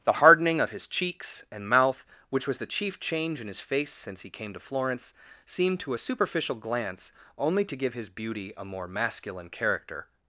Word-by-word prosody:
The - - +5
hardening 165 +1 +9
of - - +2
his 200 - -7
cheeks 180 -1 -3
and 105 -1 -10
mouth, 130 +3 +5 0.2
which 135 0 -1
was 135 - -1
the - - -6
chief 205 -2 -3
change 160 -4 -2
in 110 - -9
his 100 - -6
face 145 +2 -1
since 95 -8 -9
he - - -14
came 105 -2 -9
to - - -12
Florence, 130 -2 -3 0.3
seemed 185 0 +1
to 140 -10 -4
a 120 - -2
superficial 190 - -1
glance 110 -4 -4 0.3
only 175 +8 +2
to 145 - -7
give 130 -2 -2
his 115 -5 -8
beauty 110 0 -7
a 100 - -10
more 95 -2 -8
masculine 90 -1 -4
character. - - -2
130 Hz, 200 wpm, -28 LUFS, 105-165 Hz, 0.3 s, hardening